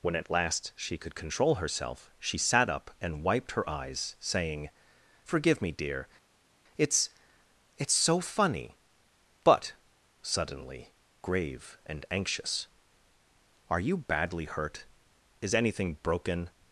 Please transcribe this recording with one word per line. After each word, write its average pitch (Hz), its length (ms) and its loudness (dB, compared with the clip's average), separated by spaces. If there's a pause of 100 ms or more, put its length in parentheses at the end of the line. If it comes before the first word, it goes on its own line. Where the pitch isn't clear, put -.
When 85 140 0
at 82 160 -2
last 85 440 0
she - 220 -6
could - 180 -12
control 127 400 2
herself 73 640 -6
she - 180 -6
sat 123 320 4
up 71 200 -4 (100)
and 80 240 -6
wiped 104 280 0
her - 180 -2
eyes, 131 500 -8
saying: 78 520 -4 (520)
"Forgive 160 380 4
me, 87 100 0
dear, 71 360 -6 (720)
it's, - 320 2 (680)
it's - 160 -2
so 170 300 4
funny! 101 560 0 (680)
But," - 300 8 (480)
suddenly 67 720 -6 (280)
grave 85 640 -4
and 78 240 -8
anxious, - 580 -4 (1000)
"are 87 140 2
you 170 160 0
badly 82 480 -2
hurt? - 400 -6 (560)
Is 101 120 0
anything, 104 420 2
broken?" 85 540 0 (220)